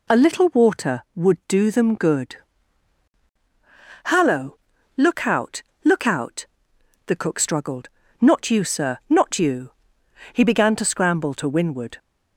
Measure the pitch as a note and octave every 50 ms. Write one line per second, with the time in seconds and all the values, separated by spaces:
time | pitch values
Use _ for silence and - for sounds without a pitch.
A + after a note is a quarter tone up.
0 | _ _ A#3 A#3 C4+ E4 - - F4+ E4+ _ B3 A#3 A3 - - - C#3+ B2+ A#2+
1 | - _ _ F3+ E3 F#3+ F3 _ _ - F#3+ G3 G#3 G#3+ G3+ B3 A#3 A3+ A3 -
2 | - D#3+ D3+ C3+ B2 _ - - _ _ _ _ _ _ _ _ _ _ _ _
3 | _ _ _ _ _ _ _ _ _ _ _ _ _ _ _ _ - - - -
4 | _ - D4+ F#4 F4 B3+ E3+ C3+ C3 C3+ _ _ _ _ _ _ _ _ _ -
5 | C4+ F4 - - - A#3+ F3 C3 A#2 - - - _ _ _ _ _ D4+ G4 -
6 | - A#3+ F#3 C#3 A#2 A2+ _ - - _ _ _ _ _ _ _ _ _ _ _
7 | _ - F3 - - E3 - - - - E3+ D3+ C#3+ - C3+ B2+ B2 - _ _
8 | _ _ _ _ A#3 C4+ D#4+ - - - A#3 G#3+ F3+ - - - D3+ C3 B2 -
9 | _ _ D4 F#4+ - _ - - F3 C#3+ C3 B2 B2+ C3 _ _ _ _ _ _
10 | _ _ _ _ - - _ - B3+ A#3+ A3 - G#3 G#3+ A3 G#3 G#3+ - - -
11 | F#3+ F3 F3 D#3+ D#3 D3 C3+ - - C#3+ C3+ E3 F3 E3 C#3 B2+ A#2 A2+ - -
12 | _ _ _ _ _ _ _